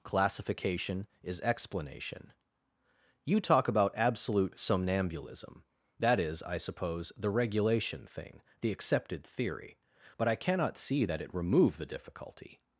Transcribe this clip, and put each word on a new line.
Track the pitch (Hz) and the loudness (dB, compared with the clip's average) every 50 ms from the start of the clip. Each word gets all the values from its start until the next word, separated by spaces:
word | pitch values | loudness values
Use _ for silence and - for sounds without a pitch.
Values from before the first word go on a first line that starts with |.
| _ | _
Classification | - - 95 95 98 - - - - 101 - - 101 90 87 - - 92 95 90 _ _ _ | 0 2 4 4 2 0 -2 -4 -4 -4 -2 -2 -2 -2 -2 -2 -4 -4 -4 -6 _ _ _
is | - 80 92 - | -8 -8 -6 -2
explanation. | - 117 117 - - - - 92 78 69 60 58 - - - - - - _ _ _ _ _ _ _ _ _ _ _ _ _ _ _ _ _ _ _ | 0 -2 -2 -2 -4 -6 -6 -6 -6 -6 -10 -10 -10 -10 -10 -12 -16 -20 _ _ _ _ _ _ _ _ _ _ _ _ _ _ _ _ _ _ _
You | 139 190 214 | 2 2 2
talk | - - 165 131 - | 4 6 4 4 4
about | - 110 107 101 98 - | 4 4 4 4 4 4
absolute | 107 113 123 117 - - - 110 101 95 87 - | 2 2 2 2 0 -2 2 4 4 2 2 0
somnambulism. | - - - 107 92 92 90 92 98 95 87 80 76 65 58 - - - - - - - _ _ _ _ _ _ _ | -4 0 2 2 2 4 2 2 2 2 0 -2 -6 -8 -10 -12 -14 -14 -16 -16 -20 -20 _ _ _ _ _ _ _
That | 113 117 123 104 | 2 4 4 4
is, | 85 78 80 78 | 2 0 -2 -6
I | - - 90 85 | -6 -4 -4 -4
suppose, | - - 87 - 95 87 82 85 85 - - - | -4 -6 -6 -4 -4 -4 -2 -4 -6 -8 -8 -4
the | 101 104 | -4 0
regulation | 98 120 123 113 104 107 104 110 113 117 - - - 131 - | 0 0 0 0 0 2 2 4 2 2 0 -4 -8 -10 -12
thing, | - - - - 101 - - _ _ _ _ | -12 -12 -12 -12 -12 -16 -20 _ _ _ _
the | - 113 | -2 -2
accepted | 95 - - - 151 123 - - 90 76 - | -2 -2 0 2 2 0 0 -4 -10 -10 -10
theory, | - - - 123 95 73 - - - - _ _ _ _ _ - - - | -10 -6 -4 -4 -4 -4 -6 -10 -16 -20 _ _ _ _ _ -20 -20 -4
but | - 113 | 0 0
I | 117 113 | 0 0
cannot | - - - 185 185 156 117 - | 0 0 0 2 2 0 0 -2
see | - - - 135 147 117 | -6 -4 -2 0 2 2
that | 85 80 76 | 0 0 -4
it | 73 - - | -6 -6 -4
remove | 90 87 87 110 175 180 104 78 - | -4 0 4 6 6 6 6 4 -2
the | 80 | -8
difficulty. | - - - - - _ - - - - - - - - _ _ _ _ | -8 -8 -12 -12 -14 _ -14 -14 -14 -14 -16 -18 -18 -18 _ _ _ _